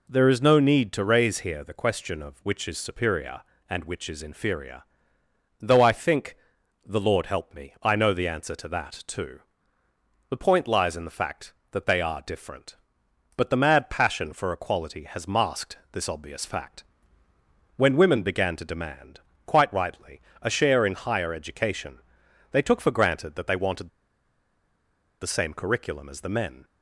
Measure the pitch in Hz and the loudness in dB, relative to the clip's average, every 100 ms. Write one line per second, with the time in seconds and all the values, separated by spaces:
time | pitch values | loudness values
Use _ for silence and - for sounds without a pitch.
0 | _ 131 131 123 143 151 139 143 107 - | _ 4 6 6 6 6 6 4 2 -2
1 | 101 117 117 95 92 76 71 - 120 - | 2 4 4 0 -6 -8 -12 -4 -4 -4
2 | - 80 73 - 98 101 - 80 - - | -8 -10 -10 -8 -6 -4 -6 -8 -10 -2
3 | 117 87 65 65 _ _ _ 90 80 87 | -2 -2 -6 -14 _ _ _ -8 -6 -10
4 | - 76 76 - 110 82 65 64 _ _ | -10 -12 -12 -6 -4 -4 -8 -18 _ _
5 | _ _ _ _ _ _ 107 127 120 110 | _ _ _ _ _ _ 6 8 8 4
6 | - 147 - - _ _ _ _ - 104 | 0 0 -2 -20 _ _ _ _ -6 0
7 | 101 95 82 95 - 73 69 _ 107 104 | 2 2 0 -4 -6 -18 -18 _ 0 4
8 | 107 90 87 78 - 78 85 85 73 - | 4 2 -2 -4 -8 -10 -8 -8 -8 -16
9 | - - 76 65 _ _ _ _ _ _ | -12 -10 -10 -12 _ _ _ _ _ _
10 | _ _ _ - - 185 - 110 87 85 | _ _ _ -2 2 2 4 2 2 -2
11 | 82 - 87 - - _ _ 98 - 90 | -12 -6 -6 -6 -20 _ _ -4 0 0
12 | 82 76 - 82 - 67 - _ _ _ | 0 -4 -8 -12 -12 -16 -20 _ _ _
13 | _ _ _ - 120 127 143 151 - - | _ _ _ -4 0 2 4 4 2 0
14 | 120 - 80 - 95 85 - 98 80 - | 0 0 -8 -4 -4 -4 -4 -4 -4 -12
15 | 73 92 85 104 98 71 - - _ 95 | -12 -10 -2 0 0 -4 -12 -16 _ -10
16 | - 80 73 69 - 92 69 - _ _ | -8 -8 -10 -12 -8 -8 -10 -20 _ _
17 | _ _ _ _ _ _ _ - 135 135 | _ _ _ _ _ _ _ 2 4 6
18 | 185 123 98 95 92 82 82 82 80 69 | 6 4 0 0 -2 -2 -8 -8 -8 -12
19 | 67 65 _ _ - 156 143 98 90 - | -20 -20 _ _ 0 2 2 0 -4 -6
20 | - - _ _ 123 - 147 131 104 92 | -20 -20 _ _ -4 2 4 4 2 0
21 | - 104 85 82 - - 113 95 73 65 | -4 -2 -2 -6 -10 -4 -4 -4 -12 -18
22 | _ _ _ _ _ 139 - 240 160 110 | _ _ _ _ _ -2 2 2 2 2
23 | 98 80 80 80 87 92 95 90 87 _ | 2 2 -8 -8 -4 -2 -2 -4 -10 _
24 | _ _ _ _ _ _ _ _ _ _ | _ _ _ _ _ _ _ _ _ _
25 | _ _ 90 - 82 76 92 120 - 76 | _ _ -6 -4 -4 -4 -4 -2 -4 -10
26 | 69 69 90 110 92 65 69 _ | -12 -12 -4 -4 -4 -10 _ _